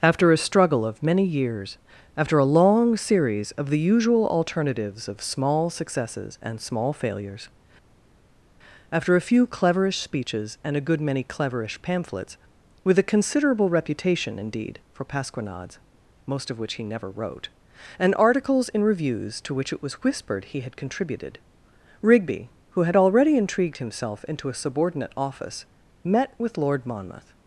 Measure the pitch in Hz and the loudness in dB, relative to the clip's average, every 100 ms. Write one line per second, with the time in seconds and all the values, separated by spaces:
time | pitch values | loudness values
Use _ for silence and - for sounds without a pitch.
0 | 160 165 175 160 - 196 180 135 113 107 | 4 6 4 4 4 4 4 4 0 -2
1 | 151 185 190 147 127 110 98 - _ - | 0 2 2 0 0 -2 -8 -14 _ -20
2 | _ - 156 156 135 156 190 220 233 220 | _ -4 2 4 6 6 6 6 4 0
3 | - 196 131 104 104 - 143 151 165 226 | 2 2 2 0 -4 -6 -2 0 4 4
4 | 226 233 214 165 165 170 143 120 104 104 | 4 2 2 0 0 0 0 0 -4 -6
5 | - 104 - - 135 151 170 - 160 143 | -12 -10 -8 -2 0 2 0 -4 -6 -4
6 | 117 - 104 - - 113 - 117 123 147 | -4 -8 -12 -10 -10 -8 -6 -2 -2 -2
7 | 120 101 101 101 - _ _ _ _ _ | -4 -4 -8 -12 -18 _ _ _ _ _
8 | _ _ _ _ _ _ - - _ 165 | _ _ _ _ _ _ -20 -20 _ -4
9 | 180 180 - 240 247 - 180 180 190 185 | 2 2 4 4 4 2 2 2 0 -2
10 | - 143 123 113 107 - 156 143 139 160 | -6 -6 -4 -6 -6 -8 -4 -4 -2 -2
11 | 151 135 123 - 143 123 110 - - 180 | 0 -2 -4 -4 -4 -4 -6 -8 -4 -4
12 | - 92 - - _ _ _ _ 185 185 | -4 -8 -10 -16 _ _ _ _ 2 2
13 | 190 214 202 294 285 226 196 170 156 147 | 4 2 2 0 2 2 2 2 0 -4
14 | 185 175 - 104 107 110 107 - _ - | -2 -2 -4 -8 -8 -6 -8 -12 _ -14
15 | 135 143 135 - 104 90 90 - _ _ | -6 -6 -6 -8 -8 -10 -12 -16 _ _
16 | _ _ - 135 - 117 110 - 110 110 | _ _ -8 -8 -6 -8 -8 -8 -8 -8
17 | 98 95 107 - - _ _ - - - | -10 -8 -8 -8 -16 _ _ -20 -20 -2
18 | 185 - 220 254 269 269 247 214 208 190 | 0 4 4 4 0 0 0 0 0 2
19 | 143 107 101 - - 135 135 139 143 - | -2 -2 -6 -10 -6 -6 -4 -6 -8 -2
20 | 254 - - 98 98 143 123 - 135 - | -4 -4 -6 -8 -6 -10 -10 -10 -10 -6
21 | 147 110 69 - _ _ _ _ _ _ | -6 -6 -10 -14 _ _ _ _ _ _
22 | 214 240 165 95 - _ _ - 170 190 | 6 6 6 -6 -8 _ _ 0 4 6
23 | 190 220 294 277 196 - 175 - 120 - | 6 6 4 4 2 0 -2 -2 -10 -6
24 | 117 104 - 147 139 120 147 131 175 170 | -6 -6 -8 -6 -6 -6 -6 -2 -2 -2
25 | 120 - 139 127 - - - _ _ _ | -8 -6 -6 -6 -12 -12 -18 _ _ _
26 | 175 220 269 - 233 - 143 139 123 107 | 0 0 0 -4 -6 -2 -2 -2 -4 -8
27 | 92 - _ _ | -10 -16 _ _